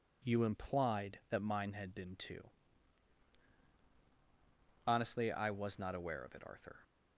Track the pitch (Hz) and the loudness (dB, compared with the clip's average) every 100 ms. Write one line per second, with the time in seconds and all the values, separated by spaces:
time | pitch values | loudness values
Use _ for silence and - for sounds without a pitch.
0 | _ _ 123 117 113 107 - 139 131 107 | _ _ 2 4 4 2 0 2 4 2
1 | 101 - _ 107 104 104 101 101 95 98 | -2 -10 _ 0 2 0 0 -4 -8 -8
2 | 92 92 - - - _ _ _ _ _ | -8 -8 -8 -10 -12 _ _ _ _ _
3 | _ _ _ _ _ _ _ _ _ - | _ _ _ _ _ _ _ _ _ -20
4 | _ _ _ _ - _ - _ - 117 | _ _ _ _ -20 _ -20 _ 4 4
5 | 117 - 113 - 107 101 101 - 95 92 | 4 2 0 2 0 0 -2 -2 -2 -2
6 | 87 73 60 - 50 - - - - _ | -2 -4 -6 -12 -12 -14 -16 -18 -20 _
7 | _ | _